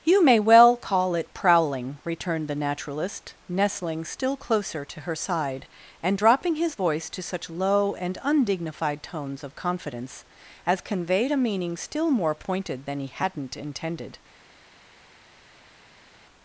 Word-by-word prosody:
"You 365 +3 +6
may 250 -7 +8
well 230 +3 +9
call 185 -5 0
it 165 -1 -3
prowling," 145 -7 +2
returned 165 -2 -3
the 145 - -4
naturalist, 145 +4 -5
nestling 180 -4 -1
still 260 - -3
closer 210 - -2
to 150 +2 -12
her 165 +1 -4
side, 155 -6 -3 0.3
and 185 +4 +1
dropping 250 - +4
his 325 0 -1
voice 165 - -2
to - - -7
such 180 -1 -6
low 200 +4 +1
and 180 +1 -5
undignified 185 - 0
tones 145 -4 -8
of 140 +1 -12
confidence, 130 -9 -6 0.4
as 180 +1 +1
conveyed 195 - 0
a - - +1
meaning 190 -9 -1
still 310 - -2
more 165 - +2
pointed 170 -6 -6
than 140 0 -5
he 135 - -5
hadn't 145 -3 -5
intended. 160 +3 -8
180 Hz, 140 wpm, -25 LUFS, 155-205 Hz, 0.4 s, well